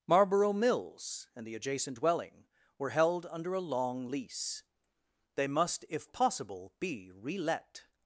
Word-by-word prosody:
Marlborough 200 +3 +7
Mills 235 +4 0
and 120 -2 -11
the 110 0 -8
adjacent 135 +3 -2
dwelling 165 +7 0 0.3
were 135 -1 -2
held 170 +4 +4
under 165 +3 -4
a 190 - +1
long 125 -5 -2
lease; 430 - -4 0.7
they 140 - +2
must 165 +5 +1
if 150 -2 -6
possible 95 - 0
be 95 - -5
relet. 155 - -4
155 Hz, 135 wpm, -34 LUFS, 125-180 Hz, 0.7 s, Marlborough